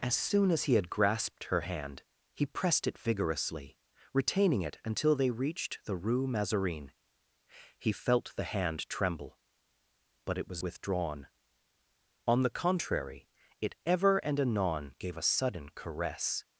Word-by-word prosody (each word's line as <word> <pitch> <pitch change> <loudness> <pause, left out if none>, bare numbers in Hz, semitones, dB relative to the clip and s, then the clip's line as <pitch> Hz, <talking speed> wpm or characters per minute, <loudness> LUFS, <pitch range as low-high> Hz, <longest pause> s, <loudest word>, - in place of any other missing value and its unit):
As 125 -1 +2
soon 200 -2 +4
as 165 -3 +3
he 135 - +3
had 100 -6 +3
grasped 105 +2 +1
her - - +1
hand, 70 -2 -6 0.3
he 145 - 0
pressed 180 +4 +2
it - - -2
vigorously, 80 -9 -2 0.4
retaining 140 - +3
it 75 - -7
until 150 +8 +3
they 135 -2 +2
reached 135 +9 -2
the 100 - -2
Rue 115 +9 0
Mazarine. 95 - -1 0.9
He 110 - 0
felt 120 +4 +1
the - - -3
hand 90 -6 -2
tremble; 90 -4 -2 0.9
but - - -2
it - - -4
was 90 -2 -6
withdrawn. 85 -5 -3 1.0
On 120 +2 +5
the 125 -2 +1
contrary 165 - -1 0.3
it - - -2
ever 190 +4 +5
and 145 -5 -2
anon 90 - 0
gave 90 -2 -6
a - - -9
sudden 90 - +2
caress. - - -3
105 Hz, 145 wpm, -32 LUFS, 85-135 Hz, 1.0 s, On